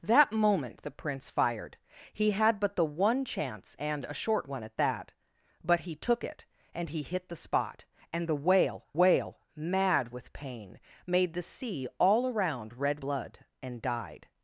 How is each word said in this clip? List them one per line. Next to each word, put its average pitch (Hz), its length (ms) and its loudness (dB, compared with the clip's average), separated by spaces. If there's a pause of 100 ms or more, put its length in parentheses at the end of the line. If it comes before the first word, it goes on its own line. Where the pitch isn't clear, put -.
That 240 280 4
moment 208 500 2
the 147 100 -6
prince - 380 -6
fired. 117 480 -2 (340)
He 214 200 2
had 214 280 2
but 196 160 -2
the 170 100 4
one 196 380 0
chance, 131 540 -6
and 147 280 -4
a 139 100 -8
short - 320 -2
one 131 160 -6
at 110 140 -10
that; 135 360 0 (500)
but 165 180 2
he 165 140 -6
took - 280 0
it, - 220 -10 (280)
and 170 160 -4
he 151 140 -4
hit 180 260 -4
the 170 60 -8
spot, - 500 -2 (260)
and 170 160 -2
the 147 160 0
whale 156 520 4
whale, 151 460 4 (160)
mad 165 540 0
with 123 220 -12
pain, 117 480 -12 (280)
made 180 260 2
the 175 80 -2
sea 175 460 -4 (100)
all 220 300 4
around 147 460 -2
red 143 300 -2
blood, 135 460 -6 (140)
and 123 220 -8
died. 117 460 -4 (160)